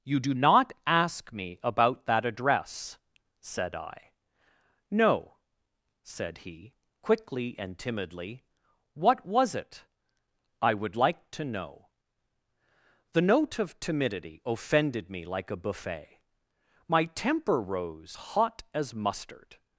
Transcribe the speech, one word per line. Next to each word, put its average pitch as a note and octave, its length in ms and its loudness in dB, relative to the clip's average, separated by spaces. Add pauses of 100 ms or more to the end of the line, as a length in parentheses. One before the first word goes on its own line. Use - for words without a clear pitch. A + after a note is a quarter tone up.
"You C#3 160 0
do C3+ 140 0
not D#3+ 400 6 (140)
ask E3+ 440 0
me F#2 300 -8
about A#2+ 440 2
that A2+ 200 2
address," A#2+ 720 -2 (440)
said F2 340 -6
I. - 360 -12 (800)
"No," G3+ 440 2 (680)
said E2+ 360 -10
he, E2+ 360 -16 (260)
quickly B2+ 580 -2
and F#2 180 -8
timidly. G2 680 -8 (500)
"What G3 320 2
was G#3 300 2
it? - 300 -10 (760)
I A2+ 120 4
would G2+ 220 -4
like C3+ 360 0
to - 120 -8
know." G2 460 -8 (1200)
The E3 100 4
note G#3+ 380 4
of F#3+ 200 -4
timidity G2+ 680 -4
offended A#2+ 640 0
me F2+ 160 -10
like F#2 260 -6
a G2+ 60 -4
buffet; F2 640 -8 (680)
my D#3+ 180 4
temper A3 560 0
rose F2 540 -6
hot - 500 -2 (100)
as C#3+ 200 -4
mustard. - 640 -6 (200)